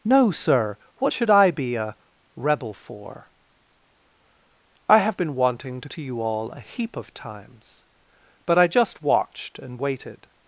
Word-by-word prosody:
"No, 250 Hz, 0 st, +5 dB
sir! 110 Hz, -, +1 dB, 0.2 s
What 270 Hz, +2 st, 0 dB
should 235 Hz, -2 st, -1 dB
I 200 Hz, -3 st, +8 dB
be 130 Hz, -7 st, -4 dB
a 110 Hz, -1 st, -5 dB, 0.4 s
Rebel 140 Hz, -5 st, -1 dB
for? 105 Hz, +1 st, -15 dB, 1.6 s
I 215 Hz, -, +10 dB
have 215 Hz, 0 st, +1 dB
been 165 Hz, -6 st, -3 dB
wanting 125 Hz, 0 st, -1 dB
to 145 Hz, -, -12 dB
to 160 Hz, -, -9 dB
you 125 Hz, -5 st, -6 dB
all 110 Hz, 0 st, -3 dB
a -, -, -13 dB
heap 225 Hz, -, -8 dB
of -, -, -10 dB
times; -, -, -15 dB, 0.6 s
but 170 Hz, 0 st, +3 dB
I 180 Hz, 0 st, +7 dB
just 230 Hz, +5 st, +1 dB
watched -, -, -1 dB
and 125 Hz, -1 st, -13 dB
waited." 140 Hz, -2 st, -6 dB
140 Hz, 155 wpm, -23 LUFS, 120-195 Hz, 1.6 s, I